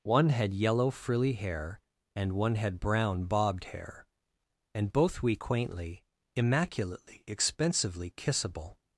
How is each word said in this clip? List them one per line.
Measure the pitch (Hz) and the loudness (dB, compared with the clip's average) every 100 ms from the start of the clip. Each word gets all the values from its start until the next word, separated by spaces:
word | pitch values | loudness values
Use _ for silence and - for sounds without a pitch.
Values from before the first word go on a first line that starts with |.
One | 104 123 160 | 4 6 6
had | 117 107 | 4 0
yellow | 98 110 117 131 | 2 2 4 2
frilly | - - 120 131 | -2 -2 0 0
hair | 117 98 80 78 104 _ _ _ | -2 -4 -4 -6 -10 _ _ _
and | 101 98 | -4 -2
one | 95 110 | 0 0
had | 110 107 92 | 0 -2 -2
brown | 101 107 110 92 | 0 2 2 0
bobbed | 90 104 107 92 | 0 2 2 -2
hair, | - 90 85 - - _ _ _ _ _ _ | -8 -12 -12 -14 -20 _ _ _ _ _ _
and | 110 104 | -4 0
both | 135 180 - | 4 2 2
we | 123 | 0
quaintly, | 107 - 123 120 87 85 90 _ _ _ - | 0 0 -2 -2 -6 -10 -12 _ _ _ 0
immaculately, | 120 139 180 - 95 90 - - - | 2 2 0 -2 -4 -6 -14 -20 -10
expensively | 104 - - 160 - 107 87 87 | -4 -4 0 0 0 -2 -4 -10
kissable. | - - 139 107 85 82 - _ | -4 -2 -2 -4 -8 -12 -16 _